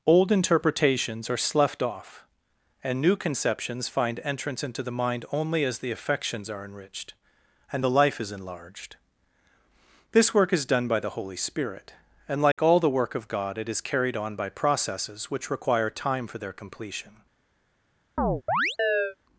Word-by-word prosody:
Old 180 +5 +7
interpretations 150 - +3
are 125 - 0
sloughed 145 +1 +2
off - - -7 0.6
and 130 -1 -2
new 175 +8 +5
conceptions 125 - -2
find 120 0 -1
entrance 140 -2 -4
into 130 -2 -5
the 125 -1 -6
mind 120 -1 -2
only 155 +1 0
as 125 -5 -1
the 125 - -4
affections 115 -4 -3
are 100 -2 -8
enriched 100 -1 -11 0.6
and 130 -1 -1
the 130 - +3
life 145 +2 +5
is 105 -3 -6
enlarged. 90 -2 -12 1.2
This 225 0 +7
work 195 -3 +5
is 155 -6 +2
done 125 -2 +1
by 110 -2 +2
the - - -6
Holy 95 -1 -7
Spirit - - -4 0.3
and 140 - -3
like 145 +1 +4
all 170 +2 +7
the 160 - +4
work 130 -4 0
of 110 - -6
God 100 +1 -4
it 110 +1 -5
is 110 -2 -1
carried 130 -3 0
on 105 0 -5
by 100 - -4
processes 110 -6 -1
which 135 -1 -5
require 120 -5 +1
time 130 -1 -3
for 115 - -10
their 100 -4 -9
completion. 100 0 -11
125 Hz, 160 wpm, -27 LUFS, 110-145 Hz, 1.2 s, Old